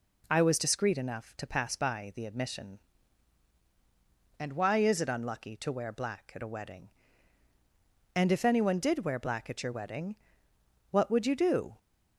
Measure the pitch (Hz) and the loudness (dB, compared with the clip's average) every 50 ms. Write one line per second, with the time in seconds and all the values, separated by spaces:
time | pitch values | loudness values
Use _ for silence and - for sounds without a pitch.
0 | _ _ _ _ _ _ 160 165 165 165 156 - - 147 - - 202 202 175 135 | _ _ _ _ _ _ 4 6 6 6 4 2 0 -2 0 2 2 2 2 0
1 | 127 127 117 113 - - - - - - - 139 123 117 - - 147 131 117 107 | -2 -4 -4 -6 -8 -12 -12 -12 -10 -2 -2 -2 -2 -2 -4 -2 -2 -2 -2 -4
2 | 104 101 95 - 113 107 101 123 127 - - - 107 98 98 101 _ _ _ _ | -8 -10 -10 -10 -10 -8 -4 -4 -4 -4 -6 -10 -12 -14 -16 -18 _ _ _ _
3 | _ _ _ _ _ _ _ _ _ _ _ _ _ _ _ _ _ _ _ _ | _ _ _ _ _ _ _ _ _ _ _ _ _ _ _ _ _ _ _ _
4 | _ _ _ _ _ _ _ - 151 147 135 151 185 190 208 220 214 214 214 165 | _ _ _ _ _ _ _ -10 -8 -6 -2 0 2 4 4 4 4 4 4 2
5 | 165 131 123 117 117 120 113 - - 110 110 - - 147 131 123 120 113 107 - | 0 -2 -2 -2 -2 -4 -6 -6 -10 -14 -12 -6 -6 -4 -4 -4 -6 -6 -6 -6
6 | 127 117 104 95 _ - - - 117 110 113 110 104 101 95 92 - 110 _ _ | -6 -6 -6 -10 _ -18 -12 -10 -10 -8 -8 -8 -8 -10 -14 -16 -18 -20 _ _
7 | _ _ _ _ _ _ _ _ _ _ _ _ _ _ _ _ _ _ _ _ | _ _ _ _ _ _ _ _ _ _ _ _ _ _ _ _ _ _ _ _
8 | _ _ _ 180 185 185 185 - - 240 240 233 214 196 185 180 - 285 339 285 | _ _ _ 2 4 4 4 4 4 4 4 4 4 2 2 2 2 0 0 0
9 | 208 156 131 120 - 139 117 113 - - 120 - - 123 120 117 104 92 107 139 | 0 -4 -4 -2 -4 -4 -4 -4 -6 -8 -10 -6 -6 -6 -6 -6 -8 -6 -6 -6
10 | 170 196 214 _ _ _ _ _ _ _ _ _ _ _ _ _ _ _ - 202 | -6 -8 -10 _ _ _ _ _ _ _ _ _ _ _ _ _ _ _ 2 2
11 | - - 220 240 208 254 277 - 349 370 294 127 - - 113 _ _ _ _ _ | 4 4 2 2 2 2 2 2 4 4 4 2 0 -4 -14 _ _ _ _ _
12 | _ _ _ | _ _ _